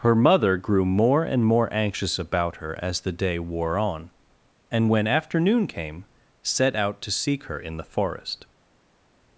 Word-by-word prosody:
Her 115 0 +5
mother 115 - +5
grew 95 +1 +1
more 115 - +3
and 125 -6 +1
more 115 +1 +4
anxious 100 -5 -1
about 85 -1 -2
her 80 -1 -9
as 90 0 -2
the 95 - -3
day 90 0 -2
wore 85 +1 -3
on, 90 -5 -3 0.6
and 115 -1 +2
when 110 -1 +3
afternoon 165 - +2
came 80 - -9 0.4
set 130 -2 +1
out 105 -1 -1
to 105 - -7
seek 140 +6 0
her - - -7
in 80 -1 -10
the 80 - -11
forest. - - -4
100 Hz, 165 wpm, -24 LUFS, 85-115 Hz, 0.6 s, Her